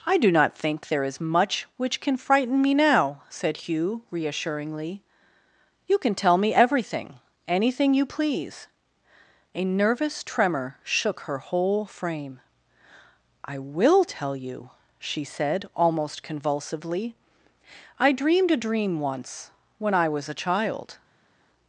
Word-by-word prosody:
I 375 +3 +4
do 210 - +5
not 150 -4 +4
think 155 0 -3
there 145 -3 0
is 135 +2 -5
much 170 +4 +1
which 255 0 -2
can 275 -3 0
frighten 270 0 +3
me 275 +1 +4
now," 260 - +4
said 155 - -3
Hugh, 170 +8 -3
reassuringly." 155 +2 -5 0.8
You 395 +1 +3
can 240 - 0
tell 180 -2 +4
me 210 +2 +1
everything, 235 - +2 0.3
anything 250 - +2
you 275 +1 +3
please." 305 +1 -4 0.9
A 180 - -3
nervous 220 +11 0
tremor 140 - -1
shook 210 -4 0
her 140 -4 -6
whole 185 +7 0
frame." 150 -9 -8 1.0
I 140 0 -9
will 220 - +4
tell 140 - -6
you," 130 -1 -11 0.3
she 150 -2 -5
said, 155 +8 -3
almost 160 -3 0
convulsively." 160 +8 -5 0.8
I 275 +1 +6
dreamed 330 +6 +3
a 315 - +4
dream 215 -8 -2
once, 135 -3 -7 0.3
when 210 -2 -1
I 170 -3 +4
was 150 -1 -4
a 150 - -8
child. 190 +4 -2
180 Hz, 135 wpm, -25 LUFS, 150-245 Hz, 1.0 s, I